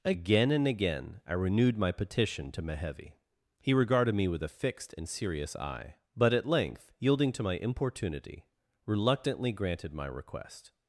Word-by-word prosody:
Again 105 +7 +4
and 145 -1 +4
again 95 - -2
I - - -4
renewed 105 +7 +3
my 95 -4 +2
petition 100 - -2
to - - -7
Mehevi. 80 -2 -8 0.5
He 135 - +3
regarded 125 -3 +4
me 95 -2 +2
with 80 -2 -4
a 80 - -3
fixed - - -5
and 80 +1 -10
serious 80 -9 -4
eye, 65 -2 -8 0.2
but 120 0 +6
at 120 +1 +3
length 155 - -1
yielding 140 0 +3
to 130 - -4
my 90 -3 -1
importunity, 120 - -5 0.4
reluctantly 125 +4 +1
granted 90 -6 -4
my 70 -2 -7
request. 65 -2 -12
105 Hz, 160 wpm, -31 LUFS, 85-125 Hz, 0.5 s, but